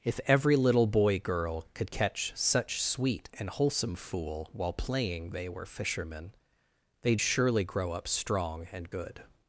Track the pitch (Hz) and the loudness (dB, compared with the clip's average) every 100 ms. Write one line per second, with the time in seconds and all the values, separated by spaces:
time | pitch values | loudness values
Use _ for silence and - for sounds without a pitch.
0 | 123 - - 135 147 143 127 120 113 107 | -2 -2 4 4 6 6 6 6 6 6
1 | 104 95 - 87 82 82 - - - - | 6 4 0 0 0 -4 -8 -6 -6 0
2 | 104 - - - - 127 - - - - | -2 -2 -8 -2 2 2 0 -4 -4 0
3 | 131 101 - - 98 - 143 - - 87 | -2 -2 -8 -8 -8 0 0 0 -4 -6
4 | - 92 78 78 78 - 87 - - 131 | -6 -6 -4 -6 -8 -4 -4 -2 -2 0
5 | 107 85 85 87 90 90 90 - 101 - | -2 -4 -6 -6 -8 -8 -12 -6 -4 -4
6 | 82 78 87 _ _ _ _ _ _ _ | -6 -8 -12 _ _ _ _ _ _ _
7 | 123 110 - - 127 113 95 98 90 87 | 2 2 2 2 4 2 0 -2 -2 -4
8 | - - - 101 85 82 82 92 85 92 | -4 -4 0 0 0 -6 -8 -10 -8 -8
9 | 85 - - _ | -8 -12 -20 _